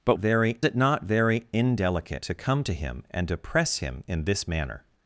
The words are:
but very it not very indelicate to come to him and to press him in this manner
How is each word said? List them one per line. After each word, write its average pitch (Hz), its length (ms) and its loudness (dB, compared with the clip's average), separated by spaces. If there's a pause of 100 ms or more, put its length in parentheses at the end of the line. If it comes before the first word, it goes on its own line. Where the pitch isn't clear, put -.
but 117 120 4
very 113 460 2
it 147 120 2
not 135 280 2
very 113 480 2
indelicate 98 680 0
to - 120 -6
come 135 300 -2
to 92 100 -2
him 64 360 -6
and 90 180 -2
to 87 80 -2
press - 420 -2
him 64 300 -8
in 80 160 -2
this 101 240 -2
manner 73 360 -4 (220)